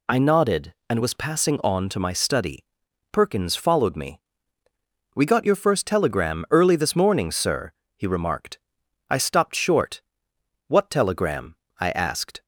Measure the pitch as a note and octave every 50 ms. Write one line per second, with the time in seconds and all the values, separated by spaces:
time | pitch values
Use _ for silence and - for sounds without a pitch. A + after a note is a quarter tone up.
0 | _ - A#2 B2+ C3+ D3 D#3 E3 D#3 A#2 F2+ D#2 C#2+ - _ _ _ _ A#2 A#2
1 | A#2 A#2+ - - - D3+ D#3 D3+ - D#3+ D3 - - G2+ F#2+ F#2 F#2+ F#2+ - G#2
2 | F#2 F2+ F2+ - - - C#3+ B2 F2+ D#2+ C#2 - _ _ _ _ _ _ _ _
3 | _ _ - G#3+ G#3 G3+ - G#2 F2+ E2+ - - - E3+ E3+ D#3+ A#2+ F#2 D2 D2+
4 | C#2 C2+ C#2+ _ _ _ _ _ _ _ _ _ _ _ _ _ _ _ _ _
5 | _ _ _ B2 C#3+ D3 A3+ A3+ - G#3 G3+ - - G#3 G3+ - - - G#3 G#3+
6 | F#3+ C3 G2+ G2 E2+ D#2+ D#2+ E2 E2+ _ D3+ E3 F3+ F#3 F3+ D#3 D3+ C#3 - E3+
7 | F#3 G#3 G#3 C3+ F2+ D#2+ - - - F#2 D#2 B1+ - - _ _ _ _ _ _
8 | G#2 F#2 F#2 F2 E2+ E2+ D2+ - - - - _ _ _ _ _ _ _ _ _
9 | _ _ C#3 C3 - - - F3 D#3+ _ - - - - E3+ B2+ - - - -
10 | _ _ _ _ _ _ _ _ _ _ _ _ _ _ C3+ G3 G3+ _ - D3+
11 | A#2 F#2+ F2+ - F#2 D#2+ D2 C2+ - E2+ - _ _ _ _ - F2+ F2 - -
12 | F2+ D2+ - - - - - - _